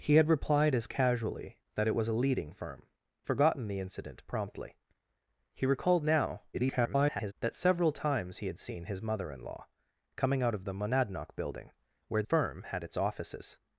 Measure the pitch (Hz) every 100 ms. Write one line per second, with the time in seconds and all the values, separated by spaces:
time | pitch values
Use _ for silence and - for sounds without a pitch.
0 | - 147 156 151 - 147 151 127 - -
1 | 127 123 110 - 85 - _ - 110 107
2 | 110 113 135 113 76 - 82 65 - _
3 | _ _ - 120 151 143 110 98 92 -
4 | 80 64 - 117 101 - 58 _ _ _
5 | _ _ _ _ _ - 131 135 - 175
6 | 151 156 90 85 - - 131 - 117 139
7 | 143 104 101 - - - 180 175 165 -
8 | 151 127 90 95 98 85 - 87 85 98
9 | 110 107 82 65 53 50 - _ _ _
10 | _ - 131 135 123 104 95 95 107 131
11 | 113 87 76 - 76 62 52 _ _ _
12 | _ 107 107 160 101 73 - 90 85 92
13 | 98 - 104 - - - _